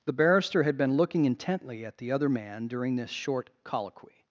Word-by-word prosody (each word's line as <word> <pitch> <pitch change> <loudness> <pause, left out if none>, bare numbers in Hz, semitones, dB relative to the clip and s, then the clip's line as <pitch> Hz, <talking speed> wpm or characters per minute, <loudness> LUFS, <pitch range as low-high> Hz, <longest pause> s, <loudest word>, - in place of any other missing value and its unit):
The 150 - -1
barrister 180 +2 +5
had 150 -2 +1
been 135 -1 +2
looking 170 -2 +3
intently 125 -4 -3
at 110 - -14
the 125 +1 -7
other 140 +2 +1
man 110 -4 -3
during 125 +1 -2
this 120 -1 -5
short 130 -3 -4
colloquy. - - -7
135 Hz, 195 wpm, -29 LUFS, 125-155 Hz, -, barrister